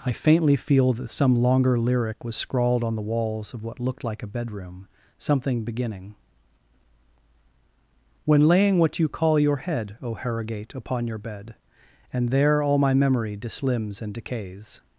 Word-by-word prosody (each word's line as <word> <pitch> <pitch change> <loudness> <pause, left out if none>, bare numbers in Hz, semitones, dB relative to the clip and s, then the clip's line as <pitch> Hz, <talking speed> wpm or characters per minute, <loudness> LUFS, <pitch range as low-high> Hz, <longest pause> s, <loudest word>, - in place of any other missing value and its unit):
I 125 -2 -1
faintly 155 +1 +4
feel 135 -1 +3
that 120 0 -8
some 125 -4 +3
longer 130 0 +4
lyric 120 -2 -1
was 115 -2 -5
scrawled 120 -1 0
on 115 -1 -2
the 110 - -4
walls 110 0 -3
of 115 -2 -9
what 115 +2 -9
looked 130 +1 -4
like 110 -2 -5
a - - -6
bedroom, 100 -5 -8 0.3
something 130 -5 0
beginning: 110 -4 -6 2.1
When 150 0 +5
laying 190 +1 +5
what 165 -2 +2
you 160 -3 +2
call 160 -1 +2
your 145 -1 +3
head, 120 - -5
O 120 -3 -5
Harrogate, 115 -2 -6
upon 125 -2 -4
your 110 -1 -5
bed, 105 +1 -11 0.6
and 120 -1 0
there 145 +3 +3
all 145 0 +2
my 135 -1 +3
memory 130 -6 +2
dislimns 115 -1 -3
and 105 -2 -6
decays. 105 -4 -8
120 Hz, 160 wpm, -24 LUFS, 110-135 Hz, 2.1 s, When